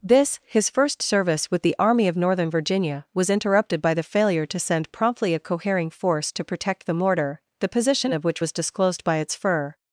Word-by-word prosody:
This, 260 +7 +4
his 220 -3 +2
first 280 +2 +1
service 185 -5 +1
with 180 -1 0
the 170 -2 +2
Army 225 0 +4
of 175 - 0
Northern 180 -1 +1
Virginia, 160 -3 -1
was 185 0 +1
interrupted 200 -4 +2
by 165 -1 +3
the 165 - -1
failure 175 -2 +1
to 180 - -5
send 165 -3 -1
promptly 225 -6 0
a - - -3
cohering 175 0 -2
force 160 -4 -1
to - - -5
protect 190 +2 -5
the 175 - -1
mortar, 165 -5 0 0.2
the 195 - -1
position 255 +3 +1
of 155 - -2
which 170 0 -1
was 165 -2 -2
disclosed 180 +2 -1
by 165 -2 +1
its 155 -1 -2
fur. 155 -7 -2
180 Hz, 205 wpm, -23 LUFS, 165-200 Hz, 0.2 s, This